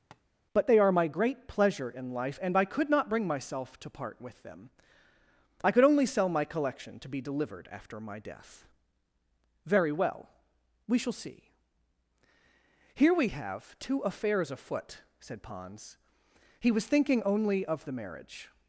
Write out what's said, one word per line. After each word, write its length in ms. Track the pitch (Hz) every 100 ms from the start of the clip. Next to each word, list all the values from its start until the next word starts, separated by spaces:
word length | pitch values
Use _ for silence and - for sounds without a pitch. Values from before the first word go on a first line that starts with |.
| _ - _ _ _
"But 140 | 320 294
they 120 | 220
are 120 | 196
my 160 | 180 165
great 400 | 147 233 277 -
pleasure 420 | - 202 - 127
in 240 | 123 127
life, 260 | 123 131 -
and 160 | 185 185
I 80 | 196
could 240 | - 294
not 200 | 294 202
bring 180 | 226 190
myself 520 | 143 - 135 127 -
to 100 | 147
part 300 | - 120 -
with 240 | 120 -
them. 280 | - 85 113 _ _ _ _ _ _ _ _ _
I 80 | 185
could 120 | 220
only 220 | 277 294 247
sell 240 | - 185
my 160 | 160
collection 540 | 151 165 139 - - 123
to 100 | 135
be 120 | 135
delivered 460 | 127 143 143 90 -
after 300 | 98 - 107
my 180 | 110 104
death." 480 | 101 67 - - - _ _ _ _ _ _ _ _ _
"Very 260 | 156 196 160
well. 380 | 151 175 - - _ _ _ _ _ -
We 100 | 240
shall 160 | 247
see." 380 | - 143 - _ _ _ _ _ _ _ _ _ _ _ _ _ _ _
"Here 180 | - 302
we 160 | 359 226
have 480 | 135 104 98 - -
two 220 | - 269
affairs 500 | 202 - 208 208 139
afoot!" 540 | 131 - 123 - - _ _
said 240 | - 113
Pons; 540 | - 98 92 107 - - _ _ _ _ _ _
he 120 | 240
was 160 | 214 -
thinking 340 | 294 285 247
only 420 | 196 208 214 196 170
of 200 | 160 -
the 80 |
marriage. 560 | 127 98 73 - - - _